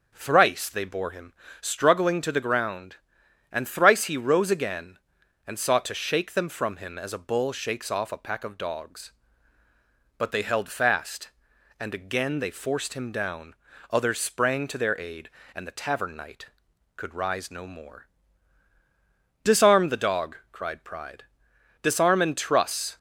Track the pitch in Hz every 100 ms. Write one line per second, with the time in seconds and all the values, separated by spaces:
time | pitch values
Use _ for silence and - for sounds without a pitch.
0 | _ - - 156 147 85 - 104 98 95
1 | 90 90 87 _ - - - - 143 175
2 | 175 175 160 143 120 120 113 92 92 -
3 | _ _ _ _ _ 117 123 - 180 220
4 | - 139 120 165 196 185 117 87 87 92
5 | _ _ _ _ - 110 - 127 - 104
6 | - 156 175 - 180 - 113 90 90 87
7 | 98 101 87 117 131 131 - 117 - 98
8 | 110 - - 107 107 98 87 80 78 90
9 | - _ _ _ _ _ _ _ _ _
10 | _ _ 117 107 101 113 101 - 123 92
11 | - - - _ _ _ _ _ 107 101
12 | 92 123 131 147 101 - 131 139 - 131
13 | 123 107 98 85 80 - _ - - 117
14 | 117 110 - - 123 135 139 131 117 -
15 | 87 82 80 - - - 87 - - 139
16 | 90 78 76 - - _ _ _ _ -
17 | 85 85 92 95 92 87 92 85 73 -
18 | - _ _ _ _ _ _ _ _ _
19 | _ _ _ _ - 214 208 202 175 120
20 | 110 92 80 78 _ - 85 78 - 82
21 | 71 65 - _ _ _ _ _ 151 147
22 | 170 185 170 143 - 143 - - - -